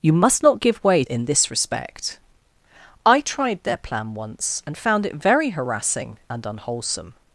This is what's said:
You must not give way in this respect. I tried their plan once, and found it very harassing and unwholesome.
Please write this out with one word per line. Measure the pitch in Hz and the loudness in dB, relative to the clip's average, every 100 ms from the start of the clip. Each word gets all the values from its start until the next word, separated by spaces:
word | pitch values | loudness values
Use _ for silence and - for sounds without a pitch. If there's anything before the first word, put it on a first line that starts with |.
You | 156 | 4
must | 165 226 - | 4 4 6
not | 302 262 | 4 4
give | 240 220 | 0 2
way | 196 180 | 2 2
in | 127 120 120 | 2 -2 0
this | 143 - | 0 0
respect. | 151 - - - - - - _ _ _ _ _ _ - _ | -2 -4 -6 -8 -10 -12 -12 _ _ _ _ _ _ -20 _
I | 220 269 | 4 4
tried | - - 262 196 | 2 -4 -2 -2
their | - - | -4 -6
plan | - 110 110 | -6 -6 -6
once, | 107 107 - - - | -8 -10 -8 -6 -6
and | - 147 | -8 -4
found | 233 214 | 0 0
it | 202 | 0
very | 147 190 262 214 | 0 2 4 2
harassing | 160 123 107 - - 113 113 _ | -4 -4 -2 -2 -4 -8 -14 _
and | 120 | -8
unwholesome. | 113 107 - 120 - - 82 - _ | -6 -8 -6 -6 -6 -8 -10 -20 _